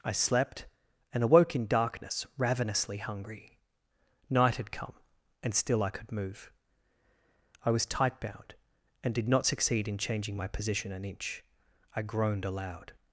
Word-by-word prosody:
I - - -2
slept, - - +2 0.5
and 120 - 0
awoke 165 +7 +8
in 120 -5 -1
darkness, 115 +1 0
ravenously 120 -5 +1
hungry. 105 +1 -10 0.7
Night 125 -2 +5
had - - -8
come, - - -9 0.5
and - - -2
still 110 -3 +3
I 95 - 0
could 110 +2 -12
move. 100 -3 -7 1.1
I 115 - +3
was 115 -2 +3
tight - - 0
bound, - - -11 0.5
and 125 - -1
did 120 -1 -2
not 130 +1 +4
succeed 110 -2 +2
in 100 -1 -4
changing 105 -1 -3
my 95 -1 -4
position 105 -1 -3
an 95 +1 -8
inch. 100 -2 -7 0.5
I 110 - -1
groaned 105 -2 -1
aloud. 95 -2 -7
110 Hz, 150 wpm, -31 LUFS, 100-115 Hz, 1.1 s, awoke